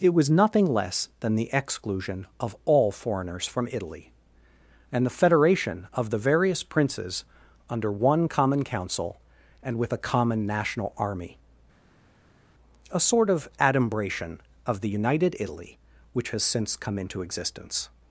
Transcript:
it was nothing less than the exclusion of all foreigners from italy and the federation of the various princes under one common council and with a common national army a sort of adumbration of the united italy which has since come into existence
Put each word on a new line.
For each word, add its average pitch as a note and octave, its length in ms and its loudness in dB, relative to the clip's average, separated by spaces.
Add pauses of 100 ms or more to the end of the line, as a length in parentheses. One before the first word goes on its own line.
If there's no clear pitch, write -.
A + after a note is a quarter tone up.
it F3+ 140 6
was D3+ 160 4
nothing G3+ 340 6
less G2+ 440 -2 (100)
than A2 160 0
the A2+ 180 -2
exclusion F#2+ 720 -4 (140)
of A#2 160 -6 (100)
all C3+ 260 4
foreigners F#2 540 -6
from A#2+ 260 -4
italy E2 400 -10 (800)
and B2+ 140 0
the - 140 -6
federation D#3 720 4
of A2+ 160 -2
the A2 80 -2
various D#3+ 460 0
princes G#2 600 -2 (460)
under A2 220 -4
one C#3 360 2
common C#3 360 2
council F2+ 580 -6 (400)
and B2 160 -6
with A#2 160 -2
a A#2 60 -4
common A#2 480 0
national G#2 500 -4
army G2 400 -6 (1500)
a F3 120 0
sort A3+ 280 4
of F3 200 0 (100)
adumbration A2 800 0 (260)
of G#2+ 140 -2
the G#2 100 -2
united C3 520 2
italy F2 360 -8 (360)
which A#2+ 160 -2
has A2 160 0
since - 320 0
come G#2 200 -6
into F#2 240 -6
existence - 680 -6 (220)